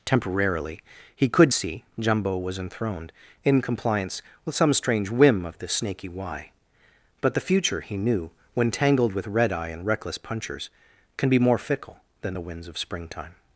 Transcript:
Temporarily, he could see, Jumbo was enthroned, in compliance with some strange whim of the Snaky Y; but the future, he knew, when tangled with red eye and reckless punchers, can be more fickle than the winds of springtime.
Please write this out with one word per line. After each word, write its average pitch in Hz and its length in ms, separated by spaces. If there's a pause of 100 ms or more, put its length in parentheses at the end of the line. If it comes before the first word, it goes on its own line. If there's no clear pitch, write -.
Temporarily, 92 760 (340)
he 131 140
could 156 240
see, 92 340 (140)
Jumbo 107 400
was 92 200
enthroned, 92 520 (340)
in 139 160
compliance 107 640 (220)
with 160 100
some 151 180
strange 107 380
whim 117 340
of 82 140
the 90 80
Snaky 98 420
Y; 87 440 (680)
but 127 140
the - 60
future, 180 400
he - 160
knew, 98 340 (240)
when 117 160
tangled 127 420
with 98 140
red 107 260
eye 82 160
and 82 160
reckless 101 340
punchers, - 520 (460)
can 135 120
be 127 100
more 123 200
fickle - 400 (220)
than 95 140
the 92 80
winds 85 260
of 82 100
springtime. 85 600 (180)